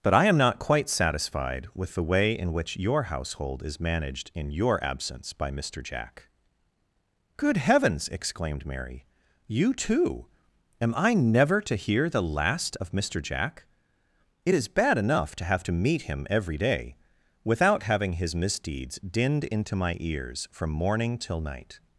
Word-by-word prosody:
But -, -, +4 dB
I -, -, +8 dB
am 210 Hz, -, +7 dB
not 125 Hz, -5 st, +5 dB
quite 150 Hz, -2 st, +2 dB
satisfied 75 Hz, -5 st, 0 dB
with 95 Hz, -1 st, -6 dB
the 90 Hz, -, -1 dB
way 95 Hz, +6 st, +3 dB
in 90 Hz, -3 st, -3 dB
which 85 Hz, 0 st, -4 dB
your 120 Hz, +11 st, +1 dB
household 65 Hz, -, -6 dB
is 75 Hz, -1 st, -7 dB
managed 80 Hz, -6 st, -3 dB
in 80 Hz, -5 st, -7 dB
your 75 Hz, -, +1 dB
absence 60 Hz, -, -5 dB
by 70 Hz, -, -5 dB
Mister 70 Hz, 0 st, -7 dB
Jack." -, -, -10 dB, 1.1 s
Good 295 Hz, 0 st, +2 dB
heavens!" 265 Hz, -, +4 dB
exclaimed 75 Hz, -4 st, -5 dB
Mary, 65 Hz, -1 st, -9 dB, 0.4 s
you 180 Hz, -, +2 dB
too! 295 Hz, +12 st, +1 dB, 0.5 s
Am 115 Hz, 0 st, +1 dB
I 225 Hz, +4 st, +5 dB
never 145 Hz, -, +5 dB
to 125 Hz, -, -2 dB
hear 110 Hz, -, +1 dB
the 160 Hz, -, +1 dB
last 75 Hz, -3 st, 0 dB
of 95 Hz, -2 st, -9 dB
Mister 95 Hz, -3 st, -2 dB
Jack? 70 Hz, -, -4 dB, 0.8 s
It -, -, +4 dB
is -, -, +2 dB
bad -, -, +4 dB
enough -, -, +1 dB
to -, -, -7 dB
have 90 Hz, +1 st, 0 dB
to 85 Hz, -1 st, -1 dB
meet 155 Hz, +5 st, +2 dB
him 70 Hz, -2 st, -7 dB
every 100 Hz, -7 st, 0 dB
day, -, -, -1 dB, 0.5 s
without 180 Hz, -, +4 dB
having 105 Hz, -4 st, +1 dB
his 85 Hz, 0 st, -3 dB
misdeeds 85 Hz, -8 st, -3 dB
dinned 125 Hz, +10 st, 0 dB
into 105 Hz, -1 st, -3 dB
my 90 Hz, -2 st, -1 dB
ears 70 Hz, -7 st, -5 dB
from 80 Hz, -, -5 dB
morning 110 Hz, +9 st, 0 dB
till 90 Hz, -8 st, -5 dB
night. 70 Hz, -5 st, -10 dB
90 Hz, 165 wpm, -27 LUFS, 75-115 Hz, 1.1 s, I